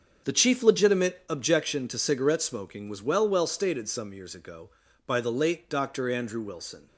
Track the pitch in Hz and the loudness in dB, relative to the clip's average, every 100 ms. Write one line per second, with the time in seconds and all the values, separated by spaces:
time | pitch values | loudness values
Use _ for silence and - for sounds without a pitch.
0 | _ _ - 135 247 254 226 170 202 190 | _ _ -2 2 4 6 6 6 4 6
1 | 180 180 - 151 123 160 151 143 123 120 | 2 -2 -8 -4 2 2 2 -6 -4 -4
2 | - 131 135 160 - 113 95 104 104 101 | -2 2 2 0 -2 -6 -10 -12 -10 -6
3 | 110 190 214 190 165 - 196 143 107 - | 0 2 2 2 0 -2 -2 -2 -6 -8
4 | 104 98 90 92 82 82 92 _ _ _ | -8 -12 -14 -14 -14 -16 -18 _ _ _
5 | - 123 120 120 156 170 _ 143 135 - | -2 -2 0 0 0 0 _ -4 -2 -2
6 | 127 123 120 113 104 87 - 80 73 | -2 -2 -2 -6 -8 -10 -14 -16 -20